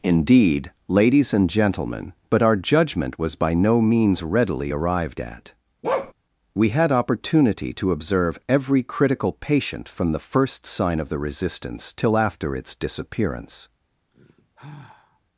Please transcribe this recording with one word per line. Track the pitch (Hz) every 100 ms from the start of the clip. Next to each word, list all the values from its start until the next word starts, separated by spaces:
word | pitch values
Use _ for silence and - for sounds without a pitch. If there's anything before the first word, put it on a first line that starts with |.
Indeed, | 95 85 76 127 98 71 69 _ -
ladies | 95 117 143 135
and | 107 90
gentlemen, | 104 104 92 62 57 - - _
but | 117
our | 113
judgment | 107 - 151 165 87 67 65
was | 80
by | - 80
no | 85 104 117
means | 110 117 107 85
readily | 80 107 104 67 71
arrived | 71 85 90 80 64
at. | 58 57 - _ _ _ - 539 - _ _ _ _
We | 95 110
had | 123 165
opportunity | 127 120 117 - 160 127 - 64
to | - 95
observe | 78 80 95 85 80 -
every | 139 131 135
critical | 120 - 139 135 -
patient | - - 147 - 57 -
from | - 87
the | 78
first | - 131 135 -
sign | - - 92 82
of | 71
the | 73
resistance | 73 71 90 - 64 60 -
till | - 120 110
after | 107 - 76
its | 65 - -
disappearance. | 76 - - - 98 60 57 - - _ _ _ _ _ - _ _ _ 147 147 120 - _ _ _